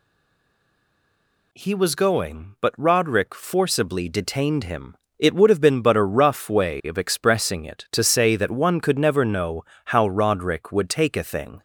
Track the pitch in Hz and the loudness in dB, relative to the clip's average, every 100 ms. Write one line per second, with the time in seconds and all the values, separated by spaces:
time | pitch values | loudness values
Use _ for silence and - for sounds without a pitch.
0 | _ _ _ _ _ _ _ _ _ _ | _ _ _ _ _ _ _ _ _ _
1 | _ _ _ _ _ - 185 202 185 143 | _ _ _ _ _ -10 -6 0 0 2
2 | 196 160 80 78 90 - 120 - 156 180 | 2 2 -2 -8 -16 -4 -4 0 2 2
3 | 165 110 92 - - 180 185 - 98 92 | 2 0 0 -8 -4 -2 0 -2 -2 -4
4 | 87 101 90 135 143 151 87 78 67 _ | -4 -4 -4 -4 -2 -4 -6 -10 -12 _
5 | _ _ 151 170 214 180 147 131 117 107 | _ _ 0 4 4 6 4 4 2 4
6 | 101 110 147 - - 104 90 71 76 87 | 2 2 2 0 -2 0 0 -4 -6 -6
7 | 90 - 117 113 - 87 76 - - - | -4 0 0 0 -2 -6 -10 -16 -6 -2
8 | 110 - 117 110 101 120 170 175 151 135 | 2 4 2 2 -2 0 0 0 0 0
9 | 151 143 117 98 85 82 - _ - 120 | 2 2 0 -2 -4 -6 -12 _ -2 0
10 | 107 95 107 101 90 80 - 101 92 - | 2 0 0 0 -2 -6 -2 -2 -2 -2
11 | 156 - 82 80 69 - | -2 -2 -6 -8 -8 -16